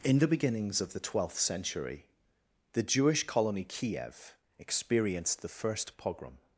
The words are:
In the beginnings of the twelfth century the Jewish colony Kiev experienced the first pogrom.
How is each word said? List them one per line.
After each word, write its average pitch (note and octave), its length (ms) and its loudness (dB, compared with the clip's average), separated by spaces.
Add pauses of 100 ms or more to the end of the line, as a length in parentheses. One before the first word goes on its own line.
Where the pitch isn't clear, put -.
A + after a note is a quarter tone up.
In C3+ 140 4
the D3+ 100 6
beginnings A2+ 540 0
of F#2 120 -4
the G2 60 -6
twelfth - 380 -2
century D2+ 680 -4 (680)
the A#2+ 80 2
Jewish C#3 420 2
colony G#2 420 0
Kiev D2+ 760 -6 (200)
experienced G2+ 840 0
the - 80 -8
first - 480 -4
pogrom. C2+ 400 -6 (200)